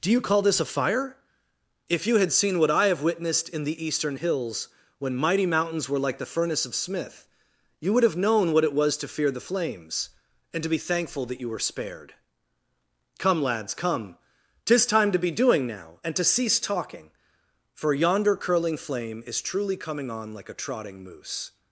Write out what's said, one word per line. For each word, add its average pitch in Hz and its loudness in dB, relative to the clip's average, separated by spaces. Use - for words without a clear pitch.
Do 170 -2
you 240 4
call 208 2
this 190 4
a 156 0
fire? 220 -2
If 170 0
you 233 4
had 190 4
seen 190 2
what 151 4
I 190 4
have 151 0
witnessed 165 -2
in 151 -4
the 160 -4
Eastern 147 -4
hills, 131 -2
when 131 -2
mighty 180 2
mountains 160 0
were 139 2
like 135 0
the 135 -4
furnace 165 -2
of 117 -10
smith, - -6
you 180 0
would 240 6
have 185 4
known 190 4
what 156 6
it 147 0
was 147 4
to 139 -8
fear 147 0
the 123 -8
flames, 120 -6
and 165 -4
to 156 -4
be 160 2
thankful 165 -2
that 123 -6
you 120 -4
were 110 -4
spared! 90 -6
Come, 180 2
lads, 117 -2
come; 123 -4
'tis 240 6
time 214 4
to 180 2
be 175 0
doing 190 4
now, 90 -10
and 165 -4
to 180 0
cease - 2
talking; 135 -4
for 151 0
yonder 185 2
curling 170 0
flame 117 -6
is 117 -4
truly 196 -2
coming 147 -6
on 110 -8
like 107 -12
a 104 -12
trotting 104 -8
moose. - -12